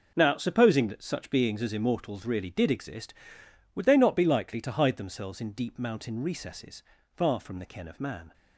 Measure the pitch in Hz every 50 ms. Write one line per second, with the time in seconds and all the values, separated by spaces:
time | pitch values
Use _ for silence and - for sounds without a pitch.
0 | _ _ _ 170 160 143 143 - - 180 - 220 240 226 143 139 120 101 - _
1 | - - 147 - - - - 135 123 113 107 104 120 110 107 107 107 123 120 -
2 | - - 104 101 95 117 120 107 95 90 - - 240 180 127 - - - - 113
3 | - - - - - - - - - - _ _ _ _ _ 185 180 254 285 285
4 | 254 208 170 - 180 165 143 113 98 - - 117 - 131 104 143 151 131 127 -
5 | 101 92 - - 104 95 92 - 117 107 101 - 123 117 _ - 123 117 113 107
6 | - 123 110 113 135 180 170 - - - - - - - - - _ _ _ _
7 | _ _ _ - 175 156 127 107 - - 95 90 90 _ - - 87 80 - _
8 | 135 143 120 85 82 80 _ _ _ _ _